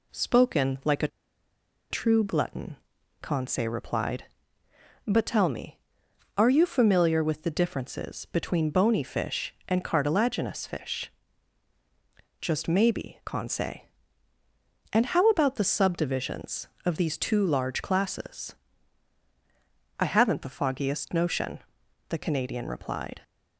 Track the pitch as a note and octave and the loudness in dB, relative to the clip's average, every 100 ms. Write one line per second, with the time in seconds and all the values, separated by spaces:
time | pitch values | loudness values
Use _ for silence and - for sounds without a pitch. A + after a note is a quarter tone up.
0 | _ - - A#3+ B3+ D3+ C3+ C3+ D#3 C#3+ | _ -8 2 4 4 2 0 0 0 2
1 | D3 _ _ _ _ _ _ _ _ - | 0 _ _ _ _ _ _ _ _ -2
2 | A#3 A3 G#3 D#3 B2 - - D3 _ _ | 2 2 2 0 0 -4 -8 -12 _ _
3 | _ _ - C#3 C3 - A2+ A2+ - A2+ | _ _ -4 -2 -2 -2 -2 -2 -2 -2
4 | A2+ B2 - _ _ _ _ _ - _ | -2 -4 -10 _ _ _ _ _ -20 _
5 | - G#3+ G#3+ A3+ F3 A#2 - _ _ _ | 0 0 2 2 2 0 -10 _ _ _
6 | _ _ _ - A#3 C#4 F4 - A3 F3+ | _ _ _ 2 4 4 2 4 4 6
7 | E3+ D#3+ D#3 D3+ F3 D#3 F3 - C3+ - | 4 4 0 -2 -2 0 0 -2 -6 -8
8 | - - - E3 - F3 D#3 E3+ G#3+ G#3+ | -8 -10 -4 -4 0 0 2 2 2 2
9 | B2+ - - - - _ - F3+ - D#3+ | -2 -4 -4 -6 -8 _ -2 -2 0 0
10 | D3 F3 A#3+ - A#2+ - - - - - | 2 2 0 -2 -6 -6 -10 -10 -8 -10
11 | - _ _ _ _ _ _ _ _ _ | -10 _ _ _ _ _ _ _ _ _
12 | _ _ _ _ - D3+ - F3+ A#3 G3+ | _ _ _ _ -4 -2 0 2 2 2
13 | - - - A#2 A#2 - - - - _ | -8 -14 -8 -6 -6 -6 -6 -8 -18 _
14 | _ _ _ _ _ _ _ _ _ A3 | _ _ _ _ _ _ _ _ _ 0
15 | B3 F4 G#4+ G#4 C#4+ C4 G3 - F#3+ E3+ | 2 4 6 6 2 2 -2 2 2 2
16 | C3+ C3 - - - - - _ F3+ D#3 | -2 -2 -4 -8 -8 -10 -12 _ -4 0
17 | E3 - - G#3 F#3+ C#3+ B2+ B2+ - F#3+ | -2 -2 0 0 2 0 -2 -6 -2 -2
18 | G3 - - - - - _ _ _ _ | -2 -6 -12 -12 -16 -16 _ _ _ _
19 | _ _ _ _ _ _ _ _ _ - | _ _ _ _ _ _ _ _ _ -4
20 | E3 G#3 A#3 D#3 C#3 - C#3 C3 C3+ D3 | 0 2 2 0 -4 -4 -4 -2 -4 -4
21 | - E3+ F3 - - - _ _ _ _ | -2 0 0 -2 -4 -6 _ _ _ _
22 | _ A#2+ - C#3+ B2+ A#2+ A#2 B2 - D#2 | _ -6 -2 -2 -2 -6 -6 -8 -6 -6
23 | - - _ _ _ | -8 -12 _ _ _